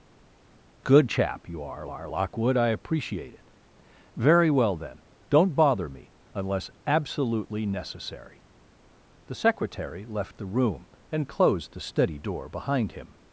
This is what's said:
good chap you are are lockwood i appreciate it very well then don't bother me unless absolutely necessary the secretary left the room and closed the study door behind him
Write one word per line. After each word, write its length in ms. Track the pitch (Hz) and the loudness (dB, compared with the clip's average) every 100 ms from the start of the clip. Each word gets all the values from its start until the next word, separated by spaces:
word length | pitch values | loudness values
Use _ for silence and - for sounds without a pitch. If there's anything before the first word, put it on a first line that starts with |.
| _ _ - _ _ - - _ | _ _ -20 _ _ -20 -20 _
good 240 | - 139 131 | 6 6 8
chap 400 | - 82 67 - | 0 -2 -4 -10
you 140 | 82 | -10
are 240 | 71 67 82 | -10 -10 -10
are 220 | - 82 | -10 -6
lockwood 500 | 80 95 - 117 123 | -2 -2 0 2 2
i 120 | 120 | 2
appreciate 680 | 110 - 160 - 101 131 | 0 -2 -4 -4 -8 -8
it 160 | - - _ _ _ - - - - | -16 -20 _ _ _ -20 -20 -16 2
very 320 | 123 170 165 | 4 6 6
well 260 | 143 113 | 4 2
then 280 | 85 73 64 - - - | 0 -8 -14 -20 -20 2
don't 260 | 143 190 | 4 4
bother 320 | 143 147 110 80 | 4 4 4 -2
me 220 | 65 60 - - | -8 -18 -20 -10
unless 360 | 104 95 98 - - - | -6 -2 -2 -4 -10 -2
absolutely 800 | 151 143 - 127 113 - 107 107 | -2 -2 -4 -2 -2 -2 -4 -2
necessary 800 | 98 - 87 - 65 - - - _ - _ - - _ - - | -4 -6 -12 -12 -14 -16 -20 -20 _ -20 _ -20 -20 _ -20 -12
the 100 | 127 | 0
secretary 680 | 220 - 107 - 76 85 107 | 0 2 -6 -4 -8 -8 -6
left 320 | 107 95 - | -6 -6 -8
the 80 | 98 | -4
room 420 | 110 123 73 - - - | 2 2 0 -12 -20 -6
and 160 | 156 143 | -4 -4
closed 460 | - 175 92 - | 2 2 2 -4
the 80 | - | -12
study 380 | - - 117 73 | -4 0 0 0
door 280 | 101 85 67 | -6 -6 -6
behind 460 | 82 - 139 104 | -8 -2 -2 -2
him 240 | - - - - | -6 -16 -20 -20